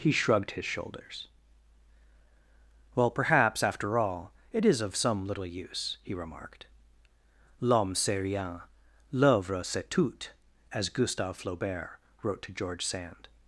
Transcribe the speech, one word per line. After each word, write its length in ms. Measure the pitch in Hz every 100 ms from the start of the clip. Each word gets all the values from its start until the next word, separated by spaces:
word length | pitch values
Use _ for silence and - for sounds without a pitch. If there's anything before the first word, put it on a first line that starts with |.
He 100 | 160
shrugged 460 | - - 107 95 -
his 80 |
shoulders. 600 | - - - - - - - _ _ _ _ - - - - - _ _ _ - - - -
"Well, 160 | - 120
perhaps, 500 | - 131 156 113 -
after 380 | 110 - 104 117
all, 340 | 104 87 90 - -
it 140 | 226
is 160 | 214 127
of 140 | 104
some 320 | - 127 101 98
little 180 | 101
use," 540 | 90 87 87 - - -
he 140 | -
remarked. 500 | 92 82 73 - - - - - _ _ _ _ _ _ -
"'L'homme 340 | 120 120 95
c'est 240 | 92 - 98
rien, 440 | 95 98 92 87 - - _ _ _
l'œuvre 500 | 127 139 113 92 92
c'est 240 | - 95 -
tout,' 400 | - 139 - - - _ _ _
as 180 | 113 92
Gustave 480 | - 120 - 92
Flaubert 640 | 92 98 90 101 90 80 - _ _
wrote 200 | 110 95
to 100 | -
George 320 | 95 92 87
Sand." 420 | - 95 87 87 - _